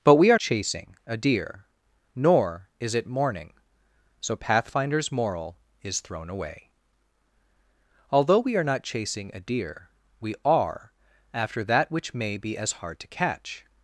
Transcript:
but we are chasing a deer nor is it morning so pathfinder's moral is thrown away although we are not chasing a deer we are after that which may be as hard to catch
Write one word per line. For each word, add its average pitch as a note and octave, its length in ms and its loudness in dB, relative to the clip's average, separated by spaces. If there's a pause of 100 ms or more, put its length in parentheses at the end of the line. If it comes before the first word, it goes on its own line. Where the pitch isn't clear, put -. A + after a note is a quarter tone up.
but D3 120 10
we F3+ 160 8
are A#3 80 4
chasing G2 600 -4 (100)
a A#2 80 -6
deer A2 500 -2 (480)
nor B2 540 2 (140)
is A2+ 120 -4
it A#2 140 -2
morning A#2+ 460 -4 (680)
so - 160 -4
pathfinder's C#3+ 760 0
moral F#2 460 -4 (260)
is F#2+ 200 -6
thrown E2 280 -12
away F2+ 400 -10 (1400)
although C#3+ 280 6
we A#3+ 180 -2
are F3 80 0
not C#3 180 -2
chasing G#2 500 -6
a F#2+ 60 -12
deer F#2+ 500 -6 (300)
we G#2+ 240 -6
are C3+ 480 0 (420)
after A2+ 300 -4
that A#2 260 2
which D#3+ 240 -6
may A2 240 -4
be G#2+ 200 -6
as G#2+ 160 -4
hard - 260 -12
to - 80 -16
catch - 560 -6 (200)